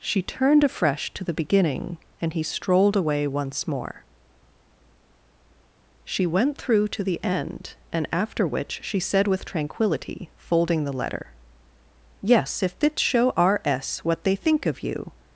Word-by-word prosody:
She 195 -3 0
turned 280 +9 +4
afresh 155 - +1
to - - -7
the 175 - -2
beginning, 165 0 0 0.2
and 165 -1 -2
he 165 - -1
strolled 185 +5 +2
away 150 -6 +1
once 140 -1 -3
more. - - -6 2.0
She 185 - -1
went 220 - +1
through 210 -4 +2
to 205 0 -4
the 185 -3 -3
end; 185 - -4 0.2
and - - -1
after - - 0
which - - -4
she 200 - -2
said 195 +2 +2
with 190 -1 0
tranquillity, 175 +2 -3
folding 170 -2 +1
the 140 - -3
letter:" 125 - -6 0.8
Yes; 220 -1 +3
if 180 -1 -2
this 300 +1 +3
show 245 0 +4
r 190 +4 +4
s 135 -2 -1
what 165 0 -1
they 195 0 +3
think 310 +9 +1
of - - -2
you." - - -6
185 Hz, 150 wpm, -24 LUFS, 160-205 Hz, 2.0 s, turned